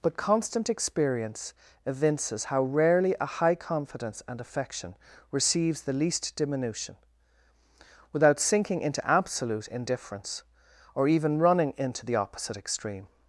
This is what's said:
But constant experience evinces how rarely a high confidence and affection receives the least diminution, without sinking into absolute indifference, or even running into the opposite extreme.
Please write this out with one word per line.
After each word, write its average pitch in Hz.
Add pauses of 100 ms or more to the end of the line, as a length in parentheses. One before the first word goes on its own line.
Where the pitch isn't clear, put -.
But 160
constant 220
experience 127 (320)
evinces 139
how 135
rarely 165
a 143
high 170
confidence 143
and 123
affection 120 (340)
receives 160
the 139
least 156
diminution, 135 (1160)
without 147
sinking 208
into -
absolute 120
indifference, 123 (520)
or 135
even 156
running 170
into 127
the 117
opposite 101
extreme. 98 (180)